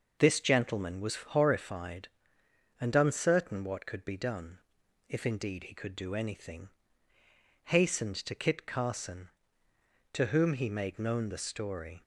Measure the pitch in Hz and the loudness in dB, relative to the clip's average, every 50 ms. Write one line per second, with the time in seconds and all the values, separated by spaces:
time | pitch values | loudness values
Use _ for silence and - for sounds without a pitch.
0 | _ _ _ _ 147 156 - - - - 135 127 117 - 117 101 95 85 90 95 | _ _ _ _ 6 6 6 4 4 4 4 4 4 2 -2 -2 -2 -4 -4 -4
1 | 101 110 - - - - - 151 151 151 120 - - - 101 90 87 87 85 92 | -4 -4 -6 -6 -10 0 2 4 6 6 4 2 -2 -8 -8 -8 -6 -8 -10 -12
2 | - - _ _ _ _ _ _ _ _ _ _ _ _ _ _ 123 120 120 143 | -14 -18 _ _ _ _ _ _ _ _ _ _ _ _ _ _ -4 4 4 6
3 | 147 147 139 - - 170 170 180 175 - 107 98 98 95 95 92 - - - 95 | 6 6 2 2 4 4 4 4 2 0 -6 -6 -4 -4 -6 -6 -6 -8 -10 -8
4 | - - 98 95 - 123 113 92 82 82 90 - _ _ _ _ _ _ _ _ | -6 -8 -6 -4 -4 -4 -4 -6 -8 -12 -16 -18 _ _ _ _ _ _ _ _
5 | _ _ - 117 - 123 110 101 113 104 95 90 - - 107 - - 101 95 - | _ _ -8 -2 -2 -2 -2 -2 -4 -6 -6 -6 -10 -14 -14 -10 -10 -10 -8 -8
6 | 95 92 98 107 110 107 98 - - - 82 82 90 98 _ _ _ _ _ _ | -6 -4 -2 -2 -2 -4 -6 -8 -12 -14 -12 -12 -14 -16 _ _ _ _ _ _
7 | _ _ _ _ _ _ _ _ _ _ _ _ _ - - 175 185 170 - - | _ _ _ _ _ _ _ _ _ _ _ _ _ 4 6 6 6 4 0 -4
8 | 117 104 92 - - - 104 _ - 165 151 - _ - - 131 123 123 117 - | -4 -4 -4 -6 -8 -8 -8 _ 0 0 0 0 _ -6 -4 -2 -2 -2 -4 -6
9 | - - 90 90 92 90 _ _ _ _ _ _ _ _ _ _ _ _ _ _ | -8 -10 -10 -12 -14 -18 _ _ _ _ _ _ _ _ _ _ _ _ _ _
10 | _ _ - - 131 104 139 156 165 170 151 120 123 110 101 104 101 95 92 - | _ _ -2 -2 0 2 4 2 4 4 2 0 -2 -2 -2 -2 -2 -4 -4 -2
11 | 107 113 117 120 113 104 92 87 - - - - 107 101 95 87 82 82 82 92 | -2 0 0 0 -2 -4 -4 -6 -8 -8 -6 -6 -4 -4 -4 -6 -8 -10 -14 -16
12 | _ | _